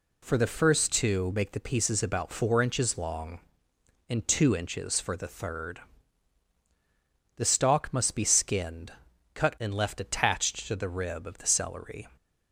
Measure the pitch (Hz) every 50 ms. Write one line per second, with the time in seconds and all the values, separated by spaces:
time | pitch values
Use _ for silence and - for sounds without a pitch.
0 | _ _ _ _ - - 143 120 117 - - - 160 160 151 - - - - -
1 | - 110 98 92 92 92 98 107 101 - - 107 _ - 135 113 - - 113 104
2 | - 98 98 92 82 - - - 123 107 117 117 120 123 - - 127 104 - -
3 | 85 80 80 78 80 82 85 85 _ _ _ _ _ _ _ _ _ _ _ _
4 | _ _ 123 113 - - - - 160 135 101 85 87 - - - 90 92 - -
5 | - - 90 82 - - - - - 87 82 80 80 85 87 - - _ - _
6 | _ _ _ _ _ _ _ _ _ _ _ _ _ _ _ _ _ _ _ _
7 | _ _ _ _ _ _ _ - 117 - - - - 131 143 151 - - - 127
8 | - - - - 104 - - - - - - 95 87 82 82 82 82 - - -
9 | - _ _ _ _ _ _ - 151 151 - - 113 104 98 101 104 101 - -
10 | 101 - - - - 110 92 - - - - - - - 110 95 98 92 87 92
11 | 90 85 82 82 98 95 85 - - - - - 90 85 87 87 85 - - -
12 | - - - _ _ _ _ _ _ _